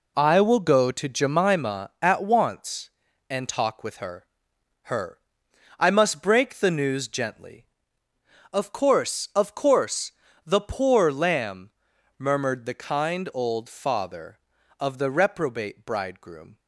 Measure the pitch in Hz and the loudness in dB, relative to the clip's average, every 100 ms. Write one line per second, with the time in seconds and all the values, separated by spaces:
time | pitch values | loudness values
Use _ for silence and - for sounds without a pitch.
0 | _ - 147 175 214 240 165 135 127 - | _ 0 4 4 6 2 4 4 4 -2
1 | 143 123 139 156 196 185 113 98 101 _ | -8 -2 0 2 2 0 -2 -6 -10 _
2 | 175 196 - 226 143 95 - - - _ | 0 0 2 2 2 -4 -12 -14 -14 _
3 | _ _ _ 131 127 - 110 - 110 - | _ _ _ -8 -6 -2 -4 -4 -12 -10
4 | 95 90 _ _ _ _ _ _ - 120 | -12 -12 _ _ _ _ _ _ -6 -6
5 | 87 - _ _ _ _ _ - 180 202 | -6 -14 _ _ _ _ _ 0 2 4
6 | 214 147 185 226 254 - 196 156 139 135 | 2 0 2 2 2 0 0 0 -2 -2
7 | 120 - 113 - 92 - _ _ _ _ | -6 -6 -6 -8 -20 -20 _ _ _ _
8 | _ _ _ _ _ 196 202 - 277 208 | _ _ _ _ _ -6 -6 0 2 2
9 | 120 - - 196 202 - 285 240 110 - | 0 -8 -2 -2 -2 0 4 4 2 -6
10 | - _ _ _ - 196 202 - 269 247 | -10 _ _ _ -2 -2 -2 -2 2 4
11 | 165 139 175 156 110 95 95 _ _ _ | 4 2 0 0 -4 -10 -18 _ _ _
12 | _ _ 135 143 135 127 117 - - 147 | _ _ -2 0 0 -4 -8 -12 -6 -4
13 | 156 180 185 127 120 113 113 - 143 113 | -2 -4 -8 -4 -4 -4 -8 -8 -4 -4
14 | 92 87 82 104 _ _ _ _ 139 131 | -4 -10 -16 _ _ _ _ _ -6 -4
15 | 139 143 202 - 147 120 104 - - 107 | -2 0 0 0 -6 -4 -8 -10 -6 -6
16 | 95 92 - 80 87 107 | -6 -10 -20 -20 -20 -20